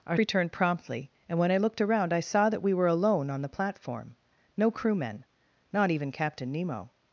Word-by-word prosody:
Our 170 - 0
returned 190 -6 +2
promptly, 165 -9 -1 0.2
and 170 - -3
when 175 +1 +3
I 190 - +5
looked 220 +3 0
around, 205 -5 +2
I 170 - +2
saw 205 +5 +3
that 220 -3 -3
we 195 0 +3
were 180 -1 +3
alone 170 -3 +3
on 135 0 -4
the 140 - -5
platform. 195 +5 -6 0.4
No 220 +2 +4
crewmen. 170 - -2 0.5
Not 200 -3 +3
even 145 -4 -2
Captain 150 -3 -4
Nemo. 155 - -5
175 Hz, 195 wpm, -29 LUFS, 150-205 Hz, 0.5 s, I